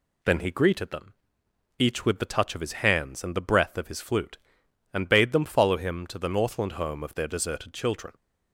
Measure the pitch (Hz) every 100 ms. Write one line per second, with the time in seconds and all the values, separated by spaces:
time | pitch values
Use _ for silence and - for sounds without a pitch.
0 | _ _ - 85 92 - 170 196 95 76
1 | 101 _ _ _ _ _ _ _ 120 -
2 | 117 101 - - 101 85 80 - 110 87
3 | 69 67 90 87 92 104 85 - - -
4 | - 113 - - _ _ _ _ _ 98
5 | 92 107 120 156 151 - 98 90 90 85
6 | 87 90 85 98 117 - 98 - 80 73
7 | 76 - 78 87 85 73 - - 123 110
8 | - _ _ _ _